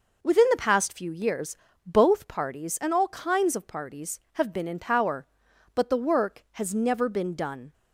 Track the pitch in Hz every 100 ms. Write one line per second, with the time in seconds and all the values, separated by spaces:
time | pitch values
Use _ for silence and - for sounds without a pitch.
0 | _ _ 285 349 480 494 226 196 - -
1 | 175 160 220 147 151 - _ _ 180 208
2 | 277 415 - - 139 139 160 - 311 339
3 | 381 - 330 381 381 226 - 151 139 143
4 | 165 - _ - 254 180 170 175 - 240
5 | 202 139 - _ _ _ _ - 240 254
6 | 262 311 202 - _ - 196 214 233 240
7 | 240 202 180 165 151 135 131 _ _